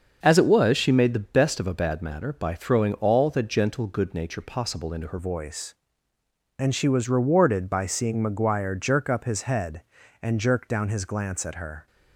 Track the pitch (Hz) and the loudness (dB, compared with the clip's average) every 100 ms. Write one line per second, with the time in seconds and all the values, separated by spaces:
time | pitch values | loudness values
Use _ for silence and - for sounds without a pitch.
0 | _ _ 156 165 131 214 113 147 - 131 | _ _ 6 6 6 6 6 4 4 4
1 | 123 117 101 131 147 - 92 87 85 78 | 4 2 0 2 2 0 -4 -2 -2 -2
2 | 80 76 123 143 85 87 - 120 104 101 | -6 -6 -8 -6 -6 -6 0 2 2 0
3 | 104 120 151 147 113 - 104 - 107 104 | 2 2 2 -2 -2 0 0 -2 -6 -2
4 | 95 87 82 - - 123 117 85 82 82 | -2 -4 -6 -8 -10 -8 -6 -6 -8 -8
5 | 80 92 90 87 76 - - _ _ _ | -8 -8 -6 -6 -8 -10 -14 _ _ _
6 | _ _ _ _ _ - 135 127 147 131 | _ _ _ _ _ -4 -4 0 2 0
7 | 117 127 127 175 170 98 92 95 95 - | 2 2 4 4 4 2 -2 -4 -2 -4
8 | 117 113 110 101 110 104 98 95 - 139 | -2 -2 -2 0 0 0 -2 -4 0 0
9 | - 120 123 104 - 123 85 80 _ _ | 0 -2 -2 -4 -2 -4 -4 -10 _ _
10 | - _ 113 113 123 123 - 110 104 110 | -20 _ -4 0 2 0 0 -2 -2 -4
11 | 92 104 98 92 85 85 82 78 _ _ | -4 -4 -4 -6 -8 -10 -12 -12 _ _
12 | _ | _